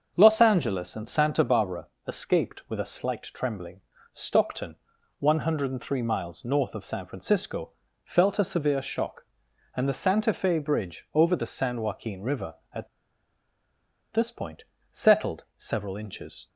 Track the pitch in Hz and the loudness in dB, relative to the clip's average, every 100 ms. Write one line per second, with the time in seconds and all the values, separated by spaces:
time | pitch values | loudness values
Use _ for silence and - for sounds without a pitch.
0 | _ - 214 220 226 196 120 95 90 113 | _ 6 6 8 6 6 2 -2 -4 -8
1 | 107 - 151 151 123 120 98 85 - _ | -2 0 2 2 2 2 2 -4 -10 _
2 | - - - 180 117 - _ 104 98 - | -4 -4 2 2 0 -8 _ -4 -4 -2
3 | 123 117 - - 127 104 87 95 _ _ | -4 -4 -8 -6 -4 -4 -10 -12 _ _
4 | - - - - 208 - 87 82 _ _ | -20 -10 2 2 2 -6 -10 -12 _ _
5 | _ _ 143 156 127 156 135 131 - 135 | _ _ 0 2 0 -2 -2 -4 -4 -2
6 | 117 104 87 87 117 143 123 107 - 107 | 0 -2 -4 -8 -2 0 0 -4 -6 -6
7 | 90 95 - 196 - 92 82 _ _ _ | -8 -10 0 0 2 -6 -8 _ _ _
8 | _ - 196 - 190 170 147 139 - - | _ 2 2 2 -2 0 0 -2 -4 -4
9 | - - _ _ _ _ _ - 135 135 | -4 -6 _ _ _ _ _ -2 -2 2
10 | 185 214 214 - 185 165 147 135 90 - | 2 2 0 0 0 0 0 0 -2 -10
11 | _ 156 165 127 117 - 127 123 107 - | _ 2 4 2 -2 -2 -2 -2 -4 -4
12 | 110 95 107 139 90 - _ 117 - _ | -6 -6 -4 -4 -6 -10 _ -12 -12 _
13 | _ _ _ _ _ _ _ _ _ _ | _ _ _ _ _ _ _ _ _ _
14 | _ - 233 - 82 80 - _ _ - | _ -2 -2 -4 -10 -10 -20 _ _ 2
15 | 214 208 101 82 - _ - 110 98 98 | 4 4 2 -8 -14 _ -4 -4 -4 -6
16 | 107 - 80 - - | -8 -10 -10 -12 -14